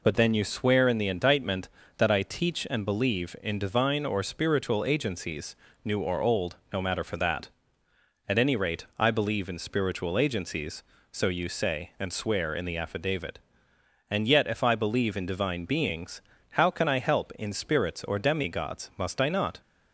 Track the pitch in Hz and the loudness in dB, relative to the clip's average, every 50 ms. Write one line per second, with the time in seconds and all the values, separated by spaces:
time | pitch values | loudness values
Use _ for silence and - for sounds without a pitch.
0 | _ 113 104 - 117 113 110 107 101 - - - - 127 127 131 131 127 120 110 | _ 4 6 6 4 6 4 2 0 0 -4 0 4 4 6 6 6 4 4 2
1 | 104 98 95 87 120 131 143 143 127 98 95 95 90 - _ - - - _ - | 0 0 0 2 4 4 4 4 2 -2 -2 -2 -4 -8 _ -20 -20 -20 _ 2
2 | 113 107 107 98 98 _ - - 170 175 160 - - - 139 110 101 101 101 107 | 4 4 6 4 2 _ -2 -2 -2 -2 -2 -4 -6 -4 -2 -2 0 0 0 2
3 | 131 131 107 90 87 85 - - - 107 104 101 101 95 90 120 131 135 143 147 | 2 0 0 0 -4 -6 -8 -8 -4 -4 -2 -2 -2 0 2 2 2 2 0 0
4 | 147 135 107 98 98 - - - 160 165 156 135 - - 117 104 - - 147 151 | -2 0 0 0 -2 -2 -2 -2 2 2 2 2 2 2 0 0 2 0 0 0
5 | - 110 90 - - 90 78 73 - - - _ - - _ _ _ 107 104 104 | 0 -4 -4 -4 -6 -6 -6 -6 -8 -10 -14 _ -20 -20 _ _ _ -2 -2 0
6 | 87 78 90 78 67 117 117 101 90 87 - - _ _ - 98 92 92 90 90 | 0 0 0 2 2 2 2 2 0 -4 -8 -12 _ _ -6 -2 -2 0 -2 -2
7 | 80 - - 85 90 87 80 - - - _ _ _ _ _ _ _ _ _ _ | -2 -4 -2 -2 0 0 0 -2 -6 -14 _ _ _ _ _ _ _ _ _ _
8 | _ _ _ _ _ - 101 110 127 143 135 101 95 85 82 - - _ _ - | _ _ _ _ _ 0 2 4 4 4 2 0 0 -2 -2 -4 -8 _ _ 2
9 | 110 113 110 113 104 104 107 104 92 95 90 82 - - - 101 95 92 87 - | 2 2 4 2 0 0 0 -2 -2 -4 -6 -8 -10 -2 -2 0 0 0 -2 -2
10 | 95 85 87 107 143 147 123 101 90 - - 80 76 76 - - _ _ _ _ | -4 -2 0 0 0 0 0 -4 -4 -4 -6 -6 -6 -6 -10 -12 _ _ _ _
11 | _ _ - - - 95 90 87 87 87 - - - 95 80 76 87 - _ _ | _ _ -4 -2 0 0 0 0 -4 -4 -4 -2 -2 -2 -2 -2 -6 -12 _ _
12 | 98 92 - - - 113 107 95 85 78 76 82 90 90 85 82 80 - - 85 | -8 -6 -6 -6 -2 0 0 0 0 -2 -2 -4 -4 -4 -4 -4 -6 -6 -8 -4
13 | 82 95 95 90 80 - - - _ _ _ _ _ _ _ _ _ _ _ _ | -2 -2 -2 -2 -4 -8 -12 -14 _ _ _ _ _ _ _ _ _ _ _ _
14 | _ _ 104 104 110 113 147 147 - 87 113 - 131 120 117 110 110 104 110 127 | _ _ -2 0 4 4 4 4 4 2 -2 0 2 2 2 2 0 0 0 0
15 | 123 110 95 101 90 87 95 90 101 92 87 87 87 - 135 165 151 95 85 80 | 0 0 -2 -2 -4 -4 -2 -2 -2 -2 -2 -4 -4 -4 -2 -2 -2 -2 -4 -6
16 | 85 - - - _ _ - _ _ _ - - 160 180 - - 165 156 135 127 | -10 -12 -14 -18 _ _ -20 _ _ _ 2 2 2 2 2 0 0 0 0 0
17 | - - 147 123 - - - - 107 104 98 - - - 151 139 101 82 - - | 2 2 0 0 0 -4 -10 -8 -8 -6 -6 -8 -4 0 0 2 2 0 -4 -6
18 | - - 101 101 101 139 156 160 135 87 82 92 78 - - - - - _ - | -4 -4 -4 0 0 0 0 0 -2 -4 -4 -4 -4 -4 -6 -10 -12 -16 _ -4
19 | 92 85 - - 131 147 175 196 151 85 - - _ _ _ _ _ _ | -4 -4 0 0 0 0 0 -2 -2 -4 -6 -10 _ _ _ _ _ _